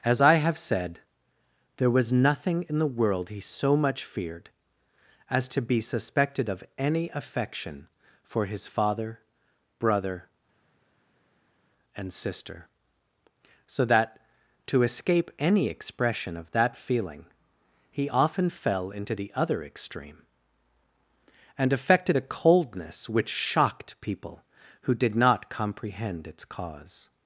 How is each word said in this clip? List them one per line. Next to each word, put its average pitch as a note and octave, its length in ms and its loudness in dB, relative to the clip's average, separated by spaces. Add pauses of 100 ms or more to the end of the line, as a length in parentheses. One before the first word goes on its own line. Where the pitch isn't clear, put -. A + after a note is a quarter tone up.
As A#2+ 160 2
I D3 160 8
have D#3 220 0
said, F2 420 -4 (760)
there B2+ 120 2
was A#2+ 240 2
nothing D3 540 2
in D3+ 120 -2
the D#3 80 2
world G#2 420 0
he G#2 100 -8
so C#3 360 0
much C#3+ 280 0
feared E2+ 460 -8 (800)
as B2+ 200 -2
to - 120 -2
be A#2 180 0
suspected B2+ 720 -2
of F#2+ 140 -6 (140)
any D#3+ 360 -2
affection F2 760 -8 (360)
for G#2+ 220 -2
his G2 220 -8
father, A2 520 -2 (600)
brother, G2 480 0 (1700)
and F#2+ 160 -8
sister; F2 560 -8 (1000)
so - 200 0
that, A2+ 340 4 (460)
to B2 180 4
escape E3+ 520 0
any E3 320 2
expression G2 680 -4
of E2 160 -12
that A#2+ 240 2
feeling, E2+ 480 -4 (640)
he C#3 200 -4
often D#3 400 2
fell F#2+ 400 -2
into G#2 240 -4
the G2 200 -6
other C3 300 -2
extreme, D2 600 -12 (1300)
and C3 160 2
affected D#3 460 2
a B2+ 120 -2
coldness B2+ 800 2
which A2 200 0
shocked - 720 -2
people F2 440 -8 (380)
who C3 120 0
did A2+ 200 0
not A#2+ 360 4
comprehend G2+ 760 -6
its - 180 -14
cause. D#2 680 -12 (160)